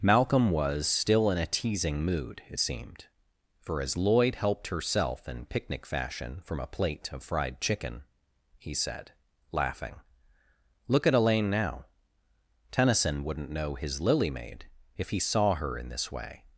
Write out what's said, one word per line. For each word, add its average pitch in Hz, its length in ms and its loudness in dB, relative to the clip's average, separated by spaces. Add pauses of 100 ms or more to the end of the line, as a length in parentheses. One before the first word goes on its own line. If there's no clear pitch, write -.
Malcolm 120 460 6
was 73 380 2
still 110 420 4
in 92 80 2
a 85 80 2
teasing 82 580 -2
mood, 80 460 -2
it - 100 -8
seemed, - 500 -6 (520)
for 78 220 -4
as 69 160 -4
Lloyd 117 400 4
helped - 320 -2
herself 80 580 -2
in 62 180 -10
picnic - 400 -6
fashion 65 600 -6
from 76 160 -6
a 64 60 -6
plate - 440 -4
of 73 100 -10
fried 69 380 -4
chicken, 62 440 -4 (540)
he - 160 -10
said, - 380 -6 (400)
laughing, 69 480 -4 (880)
"Look 127 180 2
at 151 80 6
Elaine 110 380 4
now. 101 340 -2 (880)
Tennyson 87 540 2
wouldn't 73 260 -4
know 76 240 -2
his 69 240 -6
Lily 104 320 2
Maid 60 360 -12 (280)
if - 140 -6
he 101 100 -2
saw 104 360 2
her 71 220 -4
in 60 120 -10
this - 220 -8
way." 58 340 -12 (140)